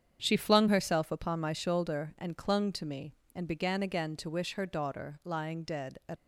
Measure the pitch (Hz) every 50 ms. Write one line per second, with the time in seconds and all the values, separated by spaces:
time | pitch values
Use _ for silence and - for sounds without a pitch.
0 | _ _ _ _ - - 214 196 - - 214 214 220 208 208 190 - - 180 160
1 | 156 - 156 - - 175 170 165 160 151 156 - - 180 175 175 175 170 156 147
2 | 156 156 - - - 175 160 - - - 202 202 208 202 185 - 170 151 143 135
3 | - 147 - _ _ _ _ 175 175 160 165 156 185 185 185 196 196 190 196 175
4 | 160 156 156 - - 165 151 175 175 - - - 190 185 - 160 147 139 135 -
5 | - 123 147 147 _ 175 165 160 156 160 165 165 160 156 165 147 135 135 135 -
6 | _ - 165 - _